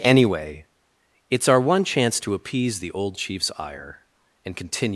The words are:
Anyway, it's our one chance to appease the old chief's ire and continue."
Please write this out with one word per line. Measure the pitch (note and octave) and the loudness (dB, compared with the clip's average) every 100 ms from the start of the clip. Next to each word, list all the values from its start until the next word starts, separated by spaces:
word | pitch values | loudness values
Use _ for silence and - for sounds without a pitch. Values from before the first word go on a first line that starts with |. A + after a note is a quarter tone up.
Anyway, | B2 C3 A2+ E2+ D2+ D2+ - _ _ _ _ _ _ | 6 6 6 2 -6 -12 -18 _ _ _ _ _ _
it's | B2 - | 0 4
our | C3 | 4
one | C3 F#3 | 4 2
chance | F#3+ D3 A#2+ - | 2 2 2 0
to | - | -4
appease | G2 - C3 B2 G2 | -6 -4 -2 -2 -4
the | F2 | -8
old | F#2 G2 F#2+ | -4 -6 -6
chief's | - F#2+ - - | -8 -4 -4 -6
ire | D2+ C#2+ C#2+ - _ _ _ _ | -10 -10 -16 -18 _ _ _ _
and | F#2+ | -12
continue." | F2+ F2 - A#2 | -10 -10 -4 -2